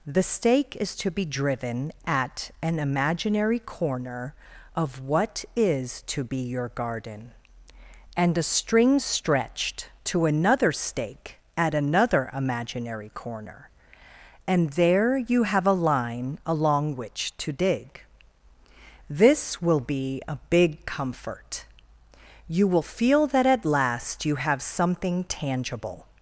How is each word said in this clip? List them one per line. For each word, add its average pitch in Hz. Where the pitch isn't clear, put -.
The 160
stake -
is -
to -
be 190
driven 135
at -
an 160
imaginary 170
corner 127
of 139
what 151
is 147
to -
be 127
your 123
garden, 117
and 175
a 165
string 247
stretched -
to 165
another 170
stake -
at 160
another 151
imaginary 117
corner, 110
and 175
there 180
you 240
have 196
a 190
line 127
along 151
which -
to -
dig. 143
This 208
will 165
be 135
a 147
big 175
comfort. -
You 185
will 175
feel 285
that 262
at 254
last 131
you 147
have 139
something 180
tangible. 123